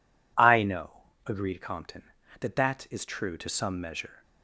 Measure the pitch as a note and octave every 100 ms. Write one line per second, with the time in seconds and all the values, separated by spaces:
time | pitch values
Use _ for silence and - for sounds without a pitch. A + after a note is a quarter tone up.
0 | _ _ _ - A#2+ A#2 G#2 F2+ D#2 -
1 | _ _ - G2+ G2 F2+ - F2 D#2+ -
2 | - _ _ - A#2+ - C3 C3+ - A#2
3 | - - G2+ E2 F2 - G#2 F#2 E2+ D#2
4 | - - _ _